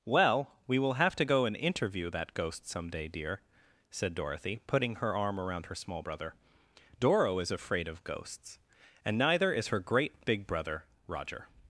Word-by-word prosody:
"Well, 140 0 +5
we 130 -1 +3
will 135 0 +3
have 175 +8 +4
to 160 - +4
go 135 -3 +5
and 110 -3 -1
interview 105 - -1
that - - -5
ghost 80 - -4
some 85 -1 -5
day, 80 -2 -5
dear," 80 -1 -6 0.5
said - - -2
Dorothy, 100 +5 -4
putting 125 -5 +2
her 110 -3 -1
arm 100 -1 0
around 90 -2 -4
her - - -9
small - - -7
brother. - - -7 0.6
"Doro 95 0 +5
is 85 - -1
afraid 85 -2 -2
of 80 +2 -10
ghosts, - - -9 0.5
and 105 +1 0
neither 170 +8 +5
is 115 0 0
her 110 -3 +1
great 125 +12 +1
big 105 -5 +1
brother, 80 -3 -3 0.2
Roger." - - -7
105 Hz, 180 wpm, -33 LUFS, 85-130 Hz, 0.6 s, Well